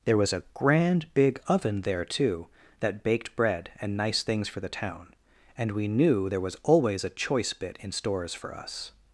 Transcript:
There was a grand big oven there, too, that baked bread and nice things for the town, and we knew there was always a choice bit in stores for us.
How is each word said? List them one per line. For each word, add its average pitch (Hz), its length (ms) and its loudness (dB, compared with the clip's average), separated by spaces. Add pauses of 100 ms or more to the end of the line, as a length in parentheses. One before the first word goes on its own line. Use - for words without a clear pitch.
There 113 120 4
was 104 160 2
a 87 100 -6 (100)
grand 160 600 2
big 135 340 4
oven 110 340 0
there, 92 240 -2
too, 92 420 -2 (320)
that 104 240 -4
baked 113 320 0
bread 98 340 0 (100)
and 104 160 -4
nice 107 280 -2
things 107 240 -2
for - 120 -10
the 92 100 -8
town, 87 460 -10 (440)
and 113 140 -2
we 104 160 -2
knew 110 420 4
there 95 100 0
was 92 220 -4
always 120 420 4
a 92 60 -4
choice - 440 -2
bit - 280 -10
in 98 100 -8
stores 92 420 -4
for - 200 -12
us. - 380 -12 (220)